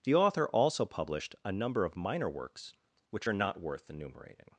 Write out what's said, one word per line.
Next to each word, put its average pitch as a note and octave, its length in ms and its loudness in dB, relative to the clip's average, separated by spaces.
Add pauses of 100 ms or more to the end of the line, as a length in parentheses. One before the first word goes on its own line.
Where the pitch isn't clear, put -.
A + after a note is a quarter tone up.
The C3+ 120 2
author F3+ 320 4
also B2 380 4
published - 500 -4 (100)
a G2+ 60 -2
number A2+ 340 2
of E2 100 -4
minor G2+ 340 -2
works C2+ 440 -10 (380)
which G#2+ 180 -2
are G#2+ 60 2
not G2 260 0
worth D2 300 -8
enumerating. C#2+ 560 -14 (120)